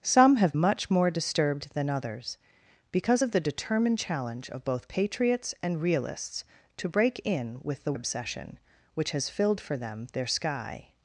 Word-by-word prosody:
Some 260 +2 +9
have 180 -9 +4
much 180 +8 +2
more 180 -2 +4
disturbed 145 -3 0
than 145 -1 -1
others, 120 -4 -4 0.5
because 240 +8 +3
of 265 -3 +2
the 190 - +3
determined 220 +9 +1
challenge 125 - -4
of 130 - -10
both 130 -2 -3
patriots 245 +5 0
and 175 -2 -2
realists 170 0 -2 0.3
to 185 - -4
break 230 +8 +2
in 125 - -2
with 145 -2 -5
the 145 - -1
obsession 120 -3 -5 0.4
which 155 -1 -1
has 140 -1 -1
filled 205 +3 +1
for 145 - -4
them 115 -1 -8
their 130 -1 -2
sky. 115 - -3
160 Hz, 165 wpm, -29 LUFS, 135-205 Hz, 0.5 s, Some